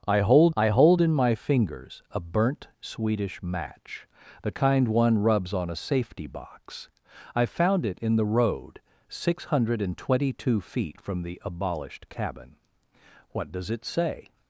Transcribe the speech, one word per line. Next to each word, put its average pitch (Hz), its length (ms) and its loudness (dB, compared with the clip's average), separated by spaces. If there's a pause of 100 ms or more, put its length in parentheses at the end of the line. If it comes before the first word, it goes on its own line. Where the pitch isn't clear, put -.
"I 104 140 4
hold 147 360 6
I 110 140 4
hold 160 320 6
in 165 120 2
my 123 220 2
fingers 82 760 -2
a - 100 -4
burnt 107 480 -2 (100)
Swedish 107 640 -4
match 87 640 -8 (360)
the 107 80 -2
kind 135 360 2
one 113 320 2
rubs 101 340 2
on 90 160 -2
a 85 60 -6
safety 120 520 -4
box. - 600 -16 (440)
I 120 120 2
found 175 400 0
it 92 140 -4
in 113 160 2
the 110 100 2
road, 104 540 0 (300)
six - 360 -4
hundred 117 360 0
and 92 160 -2
twenty 131 360 0
two 113 280 0
feet 90 400 -6
from 90 220 -6
the 87 200 -8
abolished 87 680 -6
cabin. - 480 -8 (760)
What 82 200 -8
does 90 180 -8
it 113 140 -6
say? 139 440 -4 (220)